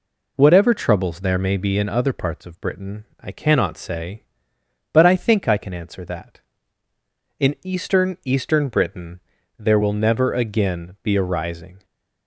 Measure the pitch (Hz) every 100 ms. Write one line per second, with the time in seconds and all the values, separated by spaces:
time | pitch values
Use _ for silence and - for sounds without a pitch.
0 | _ _ _ - 147 180 208 226 - 101
1 | 92 82 92 92 95 98 98 98 101 107
2 | 131 - 87 82 87 82 98 90 95 104
3 | - _ 107 - 151 147 92 - - 82
4 | 85 107 _ _ _ _ _ _ _ 156
5 | 175 185 - 220 - 107 101 90 85 -
6 | 87 85 - _ _ _ _ _ _ _
7 | _ _ _ _ 139 - 185 185 - 190
8 | 185 185 - 135 - 156 139 104 87 -
9 | 85 90 _ _ _ _ 107 107 104 104
10 | 110 113 127 90 113 107 98 87 85 95
11 | - 98 92 85 85 85 87 92 _ _
12 | _ _